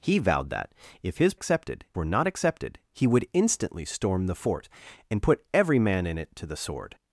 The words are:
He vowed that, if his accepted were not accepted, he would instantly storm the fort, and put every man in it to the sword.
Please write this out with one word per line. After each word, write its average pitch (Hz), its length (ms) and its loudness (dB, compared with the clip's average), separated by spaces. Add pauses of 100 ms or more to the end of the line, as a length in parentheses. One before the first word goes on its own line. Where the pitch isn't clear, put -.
He 190 160 2
vowed 78 320 2
that, - 240 -8 (300)
if 90 160 -6
his 180 160 4
accepted - 500 -4 (120)
were 85 80 -2
not 107 240 0
accepted, - 500 -4 (140)
he - 140 0
would 120 260 4
instantly 175 540 0
storm 95 400 -2
the 92 100 -2
fort, - 320 -4 (420)
and 104 120 -2
put - 320 2
every 165 240 4
man 95 280 2
in 82 120 -4
it - 180 -10
to - 100 -14
the 76 120 -10
sword. 64 380 -10 (160)